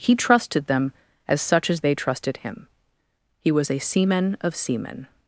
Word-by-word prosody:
He 245 Hz, -, +5 dB
trusted 240 Hz, -, +3 dB
them 135 Hz, -1 st, -1 dB, 0.3 s
as 145 Hz, +2 st, +1 dB
such 170 Hz, 0 st, +2 dB
as 170 Hz, -2 st, -1 dB
they 145 Hz, -2 st, +1 dB
trusted 135 Hz, -1 st, -4 dB
him. -, -, -12 dB, 0.7 s
He 160 Hz, -, +1 dB
was 150 Hz, -1 st, +2 dB
a 135 Hz, 0 st, -2 dB
seaman 190 Hz, +4 st, +1 dB
of 175 Hz, -1 st, -3 dB
seamen. 125 Hz, -3 st, -3 dB
155 Hz, 170 wpm, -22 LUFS, 135-185 Hz, 0.7 s, He